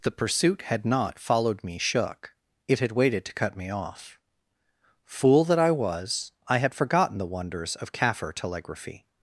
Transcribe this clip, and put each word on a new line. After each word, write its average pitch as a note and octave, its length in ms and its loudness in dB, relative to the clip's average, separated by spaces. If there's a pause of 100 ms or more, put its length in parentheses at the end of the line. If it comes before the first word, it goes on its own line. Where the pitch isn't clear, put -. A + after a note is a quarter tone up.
The C3 80 0
pursuit - 520 0
had A2 220 -4
not A#2 340 0
followed A2+ 440 2
me; F2 140 -8
shook - 560 -2 (340)
it C3 120 4
had A#2+ 120 0
waited A#2 340 2
to - 80 -12
cut - 220 -2
me F#2 140 -8
off. - 500 -8 (840)
Fool C#3 400 6
that E3+ 160 2
I E3 120 4
was, G2 600 -4 (160)
I B2 100 2
had C3 160 0
forgotten C#3 460 0
the F#2+ 80 -2
wonders F2 500 -6
of - 160 -12
Kaffir G#2 420 -2
telegraphy. E2 760 -10 (160)